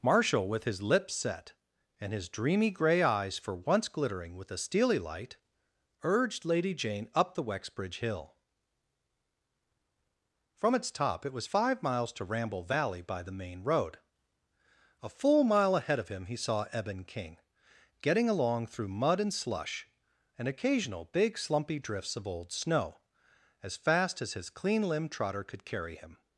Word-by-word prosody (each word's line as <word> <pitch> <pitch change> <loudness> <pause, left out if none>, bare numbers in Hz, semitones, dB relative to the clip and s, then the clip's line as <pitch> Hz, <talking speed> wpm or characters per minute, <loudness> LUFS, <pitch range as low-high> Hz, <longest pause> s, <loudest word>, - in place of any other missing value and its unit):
Marshall, 95 - +5
with 110 +2 -2
his 105 -6 -3
lips 100 - +3
set - - -4 0.5
and 100 +1 -7
his 95 -5 -5
dreamy 190 - +3
gray 170 -1 +5
eyes 100 - +2
for - - -6
once 200 - +2
glittering 95 - -4
with 95 +1 -14
a - - -8
steely 200 - +3
light, - - -8 0.6
urged 240 -5 +2
Lady 170 +3 +2
Jane 110 - -4
up - - +3
the - - -2
Wexbridge 95 -2 -7
hill. 115 -4 -5 2.2
From 220 +4 +3
its 250 -1 +1
top 145 - -1
it 140 - -4
was 115 -4 -5
five 240 - +2
miles 120 -1 0
to 100 - -7
Ramble 110 -2 -3
Valley 130 - 0
by 90 0 -7
the 95 +1 -11
main 90 -1 -10
road. 160 +2 +1 1.0
A - - -8
full 295 +1 +5
mile 205 -5 +6
ahead 150 -5 +2
of - - -6
him 95 -3 -9
he 120 - -6
saw 110 -2 0
Eben 105 -5 -5
King, 90 -4 -11 0.6
getting 225 +11 +4
along 120 - +2
through 115 -2 -7
mud 140 - +2
and 205 -1 +1
slush, - - -4 0.5
and 120 - -5
occasional 195 - 0
big 210 +5 +3
slumpy 150 0 0
drifts 105 -8 -5
of 100 - -9
old 85 -2 -7
snow, - - 0 0.6
as - - -7
fast 180 +2 +3
as 120 - -4
his 90 0 -8
clean 210 - +1
limbed 160 -4 -1
trotter 100 0 -3
could - - -14
carry - - -6
him. - - -19
120 Hz, 165 wpm, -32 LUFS, -, 2.2 s, mile